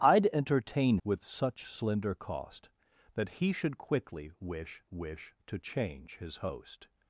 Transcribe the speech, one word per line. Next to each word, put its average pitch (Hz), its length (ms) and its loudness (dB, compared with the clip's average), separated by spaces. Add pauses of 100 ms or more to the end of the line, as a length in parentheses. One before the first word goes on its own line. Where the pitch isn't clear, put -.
I'd 190 300 8
entertain 135 720 2
with 101 200 0
such - 400 -4
slender 104 500 -2
cost, - 560 -10 (460)
That 107 140 -2
he 185 220 0
should 156 260 -2
quickly 80 520 -4 (100)
wish 82 500 -8
wish 82 460 -10 (120)
to 98 120 -6
change 80 580 -6
his 82 200 -10
host. - 520 -10 (200)